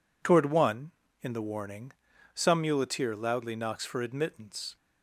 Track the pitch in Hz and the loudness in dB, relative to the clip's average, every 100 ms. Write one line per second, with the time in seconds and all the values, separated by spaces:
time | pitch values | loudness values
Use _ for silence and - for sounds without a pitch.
0 | _ _ - 175 143 160 131 110 151 _ | _ _ 6 6 6 4 4 2 -10 _
1 | _ _ 131 113 107 107 101 101 131 _ | _ _ -6 -4 -4 -6 -8 -12 -16 _
2 | _ _ _ - - 165 156 143 127 - | _ _ _ 0 2 4 2 0 0 -2
3 | 127 104 113 123 117 113 113 110 - 127 | -4 -2 -2 -2 -4 -6 -4 -4 -6 -4
4 | 120 135 160 - 107 - - - _ _ | -4 -4 -4 -6 -16 -12 -14 -16 _ _